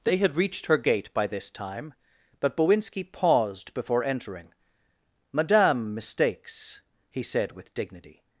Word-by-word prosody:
They 185 Hz, -, +2 dB
had 190 Hz, -6 st, +1 dB
reached 185 Hz, +2 st, 0 dB
her 155 Hz, -, +4 dB
gate 100 Hz, -, -1 dB
by 105 Hz, -, 0 dB
this 100 Hz, -1 st, -4 dB
time, 100 Hz, +10 st, -10 dB, 0.5 s
but 140 Hz, +2 st, -2 dB
Bowinski 200 Hz, +4 st, +2 dB
paused 115 Hz, -, 0 dB
before 120 Hz, 0 st, -1 dB
entering: 100 Hz, -11 st, -6 dB, 0.8 s
"Madame 155 Hz, -, +3 dB
mistakes!" 110 Hz, 0 st, +1 dB, 0.3 s
he -, -, -6 dB
said -, -, +4 dB
with -, -, -19 dB
dignity. -, -, -10 dB
135 Hz, 135 wpm, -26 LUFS, -, 0.8 s, her